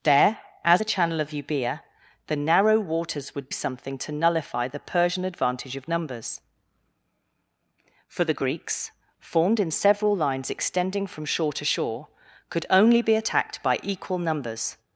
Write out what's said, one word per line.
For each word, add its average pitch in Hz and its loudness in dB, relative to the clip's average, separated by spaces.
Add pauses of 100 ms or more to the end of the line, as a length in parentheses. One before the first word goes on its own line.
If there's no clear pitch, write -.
There, 156 4 (260)
as 175 6
the 208 0
channel 165 0
of 151 -2
Euboea, 143 -2 (480)
the 151 -2
narrow 185 4
waters 165 -4
would 135 -8
something 135 -6
to - -8
nullify 151 0
the 139 -8
Persian 175 0
advantage 131 -4
of 135 -10
numbers. 156 -6 (1600)
For - -2
the 151 0
Greeks, - -4 (300)
formed 196 2
in 170 0
several 208 2
lines 135 -2
extending 185 -2
from 156 -8
shore 151 -2
to 151 -8
shore, 139 -4 (420)
could - -4
only 226 6
be 226 2
attacked - -2
by 127 2
equal 185 -4
numbers. 147 -4 (180)